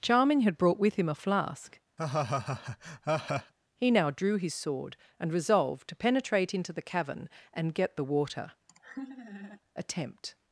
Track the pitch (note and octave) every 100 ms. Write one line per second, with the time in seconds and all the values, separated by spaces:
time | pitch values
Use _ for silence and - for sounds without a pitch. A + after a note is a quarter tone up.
0 | - A#3+ C#4 D4 G#3+ D#3+ F3+ - G#3 G3+
1 | E3 D3 - G3 - C#3+ - - _ -
2 | D#3 D3+ B2 C3+ - C3 - A2+ - D3
3 | - D#3 - C#3 - _ _ _ B3 A3+
4 | D3+ C#3 G3 G#3 E3+ - D#3 C3+ C#3 -
5 | - _ D#3+ E3+ D#3+ G#3 C3+ C#3 - -
6 | A#3 C4 - G#3 F#3 F#3 F3 E3 - F3+
7 | C#3+ - D3+ - - - D#3+ D#3+ F#3 -
8 | C3+ D3 C#3+ - - _ _ _ - -
9 | C4+ C4 A3+ G3+ G3+ G#3 _ - - -
10 | C3 - - - _